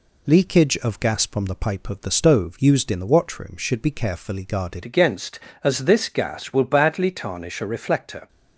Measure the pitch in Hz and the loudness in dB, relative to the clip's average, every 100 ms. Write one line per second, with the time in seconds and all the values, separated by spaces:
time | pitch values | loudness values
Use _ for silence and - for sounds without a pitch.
0 | _ _ - 165 185 175 147 - 120 - | _ _ 4 4 6 4 4 0 -4 -2
1 | 113 104 - 104 98 90 110 98 - 95 | -2 -2 -4 -4 -4 -4 -6 -6 -8 -8
2 | 92 - 165 131 85 - 135 139 - 90 | -4 2 4 4 2 2 4 4 0 -6
3 | 95 160 - - - - - 120 151 - | 2 2 2 -12 -14 -10 -6 -2 -4 -2
4 | 110 90 - 95 92 98 90 90 120 170 | -4 -4 -8 -8 -6 -6 -6 -8 -4 2
5 | 170 92 - - - - 143 131 135 226 | 2 2 -12 -16 -20 -2 -2 0 2 2
6 | - - 101 78 - 135 127 143 151 151 | 2 -4 -4 -8 -2 -2 2 4 2 2
7 | 185 185 107 87 87 - 104 113 - 165 | -4 -4 -10 -8 -10 -8 -6 -6 -4 -4
8 | - - - _ _ | -4 -16 -18 _ _